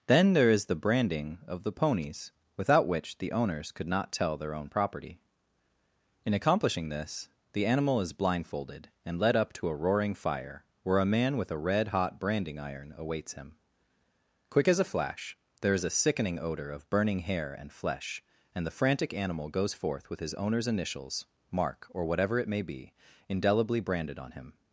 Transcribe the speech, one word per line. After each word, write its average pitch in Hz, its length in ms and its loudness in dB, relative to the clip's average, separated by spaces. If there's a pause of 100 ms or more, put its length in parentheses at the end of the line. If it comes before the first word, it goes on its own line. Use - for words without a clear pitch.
Then 185 260 8
there 131 160 8
is 107 160 4
the 92 100 2
branding 85 720 0
of 90 160 -6
the 107 80 -2
ponies, 90 600 -2 (260)
without 139 300 4
which 82 320 -4
the - 120 -4
owners 92 400 -2
could - 160 -6
not 92 240 -2
tell 82 240 0
their 76 180 -6
own 76 140 -8
property. 92 520 -4 (1040)
In 107 80 2
accomplishing 101 560 2
this, 76 400 -8 (240)
the 101 120 2
animal 131 360 2
is 82 120 -4
blindfolded 76 760 -4 (160)
and 85 140 -6
led 113 160 4
up 110 180 2
to - 140 -4
a 80 80 0
roaring 98 400 2
fire, 71 500 -4 (180)
where 95 140 4
a 95 80 6
man 123 320 2
with 123 140 -2
a 80 60 -2
red 98 320 0
hot 95 320 -2
branding 92 400 -2
iron 71 380 -10
awaits 80 360 -6
him. 76 240 -14 (920)
Quick 143 180 4
as 180 120 6
a 185 60 2
flash, - 520 -4 (240)
there 101 120 4
is 90 100 2
a 85 60 0
sickening 98 500 0
odor 73 320 -4
of 73 180 -12
burning 104 300 2
hair 82 340 -4
and 73 180 -14
flesh, - 520 -6 (320)
and 87 100 -4
the 80 60 -2
frantic 135 420 0
animal 85 360 -4
goes 95 240 -2
forth 73 360 -6
with - 120 -8
his 80 140 -6
owner's 110 320 -2
initials, 85 580 -6 (260)
mark 87 400 -2
or 87 140 -4
whatever 95 340 0
it 123 80 -4
may 104 140 -2
be, 71 320 -10 (340)
indelibly 104 540 2
branded 82 360 -4
on 64 140 -12
him. 67 220 -14 (200)